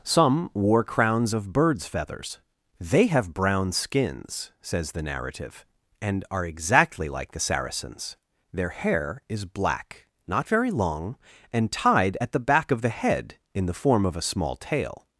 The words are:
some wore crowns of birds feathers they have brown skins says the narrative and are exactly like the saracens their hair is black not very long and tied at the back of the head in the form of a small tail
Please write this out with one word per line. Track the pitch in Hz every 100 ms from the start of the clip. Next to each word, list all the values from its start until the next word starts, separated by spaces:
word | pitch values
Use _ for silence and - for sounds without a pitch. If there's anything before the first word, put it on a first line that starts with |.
some | - - 147 147 175
wore | 104 101 113
crowns | 110 - 113 113 117
of | 110 101
birds | 107 160 113 -
feathers | 85 76 - - - _ _ _ _
they | 85 185 214
have | 131 90
brown | 80 95 98 95
skins | - - 139 110 65 - - - _
says | - 87 78
the | 85
narrative | 76 67 64 - 62 - _ _ _ _
and | 107 98 -
are | 95 85
exactly | 80 80 131 170 - 76
like | 67 67
the | 80
saracens | - 71 62 - 62 - - - _ _ _
their | 87 87
hair | - 208 85 73 131 -
is | 107
black | 95 - 92 62 - - _ _ -
not | 101 147
very | 220 254
long | 165 87 76 87 - - - -
and | 117 110
tied | - 240 190 95 92
at | 120
the | 143
back | 120 147 151
of | 120
the | 117 -
head | 247 - 53 - _
in | 98 90
the | 87
form | 143 113 95
of | 82
a | -
small | - 76 65
tail | - 147 76 - _